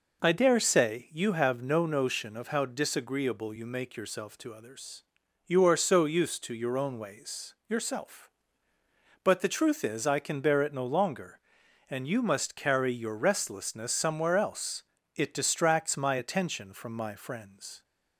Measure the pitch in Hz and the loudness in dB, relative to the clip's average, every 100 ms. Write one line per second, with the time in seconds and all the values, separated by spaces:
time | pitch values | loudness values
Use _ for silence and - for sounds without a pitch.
0 | _ _ 170 170 262 233 - 165 117 113 | _ _ 2 4 4 6 4 4 4 0
1 | - 156 208 165 135 120 127 156 165 143 | -10 -2 -2 2 2 0 0 0 2 0
2 | 127 - 110 110 123 147 135 123 147 151 | 0 -2 -6 -10 -4 -4 -2 -2 -2 -2
3 | 120 135 131 104 110 107 113 127 127 - | -4 -2 -2 -2 -6 -8 -8 -8 -8 -10
4 | 101 - 107 - 123 110 117 135 - - | -10 -10 -10 -14 -16 -14 -18 -18 -16 -18
5 | _ _ _ _ _ 180 180 160 - 185 | _ _ _ _ _ 6 6 6 6 6
6 | 151 165 156 - - 117 120 131 139 120 | 6 2 0 -4 -8 -4 -2 0 -2 -4
7 | 104 107 - - - _ _ 226 - - | -10 -12 -14 -12 -14 _ _ -4 -2 -6
8 | - - - _ _ _ _ _ _ _ | -10 -20 -20 _ _ _ _ _ _ _
9 | _ _ - 185 190 - 320 294 117 113 | _ _ 2 2 0 2 0 2 -4 -2
10 | 143 143 - 147 147 143 147 139 127 156 | 0 0 -2 2 4 4 2 -2 -2 2
11 | 196 117 92 - _ _ _ _ _ 135 | 0 -2 -12 -20 _ _ _ _ _ -8
12 | 131 226 220 135 - - 143 135 131 123 | -2 0 2 0 -2 -4 0 2 2 -2
13 | 113 107 165 202 - 98 - 113 117 - | -6 2 2 2 -4 -8 -10 -8 -6 -2
14 | 160 156 160 185 165 - - - _ _ | -2 0 0 2 0 -6 -10 -10 _ _
15 | _ - 143 - - - 165 160 - - | _ -4 -4 -2 -2 2 4 2 0 -2
16 | 139 131 - 190 180 - 95 98 120 113 | 0 -2 -2 -2 -2 -6 -12 -14 -10 -6
17 | 110 104 - 123 101 98 - - _ _ | -8 -8 -10 -10 -12 -18 -18 -18 _ _
18 | _ | _